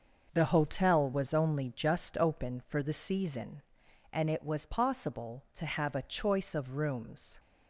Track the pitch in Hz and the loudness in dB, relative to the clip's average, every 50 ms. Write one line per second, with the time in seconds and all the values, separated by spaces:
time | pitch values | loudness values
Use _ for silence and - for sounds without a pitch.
0 | _ _ - _ _ - - 165 160 - - 165 151 147 - - 185 185 175 156 | _ _ -20 _ _ -2 2 2 2 6 6 4 4 4 2 2 4 6 6 6
1 | 143 135 123 143 135 - 156 156 160 160 151 143 135 123 - - - 151 165 170 | 4 2 0 -2 -2 2 2 2 4 4 2 0 -2 -4 -4 0 2 2 2 2
2 | - - - - 170 165 147 - 131 123 123 123 - _ - 147 139 147 151 - | -2 -4 2 2 2 2 2 -2 -4 -4 -4 -6 -8 _ -2 -2 0 0 -4 -4
3 | - - 190 196 190 165 135 120 107 101 - 147 - _ _ _ _ - - _ | -2 -2 -2 -2 -2 -2 -4 -6 -8 -8 -12 -16 -18 _ _ _ _ -20 -20 _
4 | _ - - 160 156 156 156 - - 147 156 147 - - - - 240 269 254 - | _ -6 -2 0 0 2 0 -2 -2 -2 -2 -2 -2 -4 0 0 0 0 0 -2
5 | - 156 127 117 117 113 117 135 - _ _ - 165 143 - - 147 147 143 135 | -4 -6 -4 -4 -8 -8 -10 -12 -16 _ _ -8 -6 -4 -2 -2 -2 -2 -2 -4
6 | - - - - - 208 196 196 185 - - 156 131 127 131 143 151 147 135 120 | -6 -4 -6 -2 0 2 2 2 0 -2 -4 -4 -4 -4 -2 -2 0 0 -2 -4
7 | 110 - - - - - - - _ _ _ _ _ | -6 -10 -12 -10 -10 -10 -10 -12 _ _ _ _ _